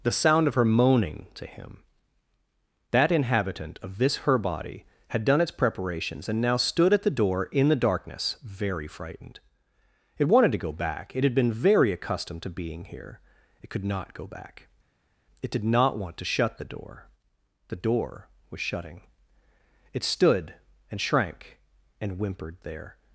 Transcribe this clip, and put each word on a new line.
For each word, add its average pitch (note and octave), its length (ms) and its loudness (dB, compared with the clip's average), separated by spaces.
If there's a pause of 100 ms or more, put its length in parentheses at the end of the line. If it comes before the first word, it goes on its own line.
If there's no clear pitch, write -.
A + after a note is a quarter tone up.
The A#2+ 80 2
sound D#3+ 360 4
of C3 80 0
her A#2+ 100 4
moaning A2+ 680 4
to - 140 -14
him. - 380 -16 (1040)
That C#3+ 220 4
inhabitant G#2+ 680 0
of F#2+ 160 -10
this B2+ 200 2
her C3+ 200 2
body F2 480 -6 (240)
had A2 140 -2
done C3+ 160 4
its E3+ 140 0
preparations F2+ 760 -2
and A2 140 0
now B2 160 2
stood E3+ 360 2
at G3+ 100 2
the G3+ 80 2
door F#2+ 340 2
in C#3 240 2
the D#3 80 4
darkness, - 680 -2
very F#2+ 460 -4
frightened. E2 500 -12 (800)
It D3 80 2
wanted G#3 240 6
to F#2+ 140 -2
go D#2+ 80 -4
back. E2 420 -6
It C3 80 0
had C3+ 100 2
been A#2+ 200 4
very C3+ 400 4
accustomed E2+ 500 -6
to G2+ 60 -6
being E2+ 380 -8
here. - 340 -14 (420)
It - 60 -18
could F#2+ 160 -6
not G2 300 -4
go - 120 -10
back. - 400 -16 (760)
It - 80 -6
did G#2+ 120 -2
not A#2+ 340 4
want F2+ 200 -8
to - 140 -8
shut - 260 0
the - 80 -10
door. - 440 -14 (580)
The - 80 -8
door G#2+ 540 -2 (200)
was - 120 -12
shutting. F2 420 -8 (880)
It B2 100 -4
stood G#2 520 2 (340)
and G#2 100 -8
shrank - 600 -2 (400)
and F#2+ 180 -6
whimpered F2+ 460 -6
there. D#2+ 340 -12 (180)